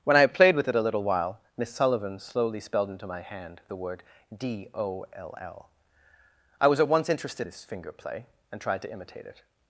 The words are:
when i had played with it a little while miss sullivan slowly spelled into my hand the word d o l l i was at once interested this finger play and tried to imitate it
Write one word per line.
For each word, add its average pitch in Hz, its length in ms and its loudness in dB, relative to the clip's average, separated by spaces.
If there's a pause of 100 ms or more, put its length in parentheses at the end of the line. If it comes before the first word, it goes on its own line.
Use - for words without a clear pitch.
when 143 140 6
i 143 40 10
had 135 120 6
played 185 220 8
with 143 120 0
it 123 80 -2
a 113 60 4
little 110 220 0
while 95 380 -2 (160)
miss 120 140 -6
sullivan 107 460 0
slowly 113 420 -2
spelled 101 300 -2
into 98 160 -12
my 90 160 -10
hand 87 460 -14
the 101 80 -10
word 92 260 -8 (340)
d 107 380 -8
o 98 400 -6
l 90 260 -14
l - 300 -16 (880)
i 139 80 6
was 143 120 6
at 151 80 6
once 160 200 2
interested 143 400 -4
this - 200 -12
finger 82 280 -12
play 90 340 -12 (240)
and 104 100 -12
tried 98 220 -4
to - 100 -12
imitate 92 340 -16
it - 160 -20 (280)